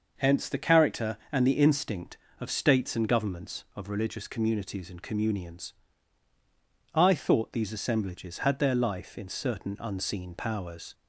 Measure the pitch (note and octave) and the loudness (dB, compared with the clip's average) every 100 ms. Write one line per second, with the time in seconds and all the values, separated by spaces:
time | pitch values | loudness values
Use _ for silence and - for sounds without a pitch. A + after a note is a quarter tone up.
0 | _ _ C3+ C#3 - C#3 - E3 C#3+ - | _ _ 2 2 0 -6 6 6 6 2
1 | A2+ A2 - C#3 B2+ C#3+ D3 C#3+ - F#2+ | -4 -4 -4 2 2 6 4 4 -4 -6
2 | - - _ _ A#2+ - - C3 - A#2 | -8 -16 _ _ -8 0 4 4 2 -2
3 | A2 A#2+ G#2 F2 - - - - F#2+ G2+ | 2 2 0 -6 -10 -12 -12 -12 -6 -2
4 | A2 - - A#2 A2 G#2+ G2 G2 F2 F2 | -2 -4 -8 -2 0 0 -4 -8 -8 -12
5 | - G#2+ A2 G2+ F2 E2+ - _ _ _ | -4 0 0 -2 -6 -12 -14 _ _ _
6 | _ _ _ _ _ _ _ _ _ D#3+ | _ _ _ _ _ _ _ _ _ 4
7 | F3+ D3 - C3 A2 A2+ G#2 G#2+ - A2 | 4 4 4 2 2 -2 -2 -4 0 0
8 | G2 F2+ F2+ - C#3 C#3 C#3 B2 A#2+ F#2 | 0 -6 -12 -2 -2 2 0 2 0 -2
9 | - - F#2+ - C3 G2+ G#2 G2+ A2 G2 | -10 -12 -10 -6 -4 -4 -6 -6 -6 -4
10 | - F#2+ F2+ E2+ A#2 A2 F2 E2+ - - | -4 -6 -8 -6 -4 -4 -6 -10 -14 -18